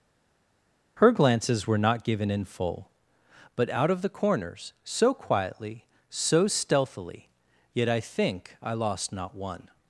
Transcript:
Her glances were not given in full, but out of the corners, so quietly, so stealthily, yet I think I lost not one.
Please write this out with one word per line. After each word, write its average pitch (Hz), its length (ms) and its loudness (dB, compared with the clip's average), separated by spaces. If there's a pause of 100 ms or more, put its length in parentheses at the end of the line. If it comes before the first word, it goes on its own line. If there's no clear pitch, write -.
(960)
Her 226 140 8
glances 120 560 2
were 110 100 2
not 110 260 2
given 104 280 0
in 101 120 -2
full, 90 460 -8 (640)
but 123 160 0
out 139 220 0
of 185 100 -2
the 196 80 -4
corners, 151 640 -4 (100)
so - 300 2
quietly, 107 720 -4 (240)
so 175 400 0
stealthily, - 800 -2 (460)
yet 117 160 0
I 117 100 0
think 117 640 -6
I 113 100 -6
lost 110 400 -4
not 92 220 -8
one. 95 340 -10 (220)